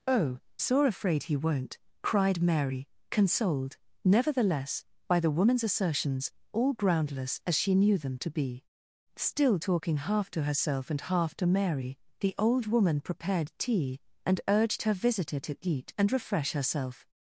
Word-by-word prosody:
"Oh! 165 - +1 0.2
Sore 280 +3 +3
afraid 180 - 0
he 155 -4 -1
won't," 140 -3 -2 0.2
cried 195 -4 +2
Mary, 140 -5 0 0.2
consoled, 170 - +1 0.3
nevertheless, 200 - +2 0.2
by 180 -1 +4
the 165 -1 +2
woman's 225 +10 +3
assertions, 150 -10 0 0.2
all 255 +5 +1
groundless 155 - 0
as 175 -3 +2
she 190 -1 +3
knew 200 +1 +5
them 135 -4 -5
to 170 - -4
be. 135 -5 -4 0.5
Still 260 - +2
talking 170 -3 0
half 200 +7 -1
to 160 - -2
herself 145 -2 0
and 145 -2 -1
half 170 -1 -1
to 180 - -1
Mary, 160 -9 0 0.2
the 195 -2 0
old 235 +3 +2
woman 200 -10 +3
prepared 170 0 -3
tea, 145 - -1 0.2
and 185 -1 +2
urged 215 +3 +2
her 215 -1 +2
visitor 185 -8 -1
to 145 +1 -6
eat 155 -9 -3
and 200 0 +3
refresh 195 - -1
herself. 135 -3 -2
175 Hz, 155 wpm, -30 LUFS, 145-205 Hz, 0.5 s, knew